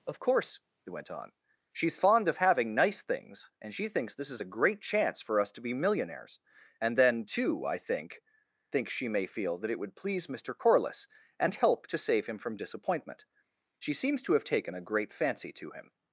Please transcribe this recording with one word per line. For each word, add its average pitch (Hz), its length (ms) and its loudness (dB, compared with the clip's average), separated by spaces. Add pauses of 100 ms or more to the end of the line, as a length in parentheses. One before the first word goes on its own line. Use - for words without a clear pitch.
"Of 151 120 -8
course," - 420 0 (220)
he - 60 -14
went 82 220 -10
on, 62 200 -10 (400)
"she's - 280 -2
fond 208 280 6
of 156 100 0
having 131 360 4
nice 170 300 2
things, - 480 -6 (100)
and 107 100 -10
she 202 160 -4
thinks 151 280 -4
this 139 160 -8
is 117 100 -8
a 95 160 -8
great 185 260 2
chance 185 400 -2
for 107 200 2
us 101 100 0
to - 100 -14
be 120 120 -4
millionaires; 101 680 -2 (400)
and 113 180 0
then, 120 280 6
too, 120 400 -2
I 80 140 -2
think 85 440 -6 (480)
think 123 180 -2
she 123 200 -4
may 101 180 0
feel 90 300 -2
that 107 140 -4
it 98 80 -2
would 98 180 -8
please 196 320 -4
Mister 131 260 -8
Corliss - 540 4 (280)
and 165 160 2
help - 340 2
to 170 100 -6
save 117 300 2
him 110 120 -6
from 113 160 -6
disappointment. - 720 -6 (520)
She - 160 -4
seems 262 300 0
to 170 120 4
have 139 100 4
taken 113 280 0
a 90 140 -10
great 107 240 0
fancy 123 400 -4
to - 200 -12
him." - 200 -16 (220)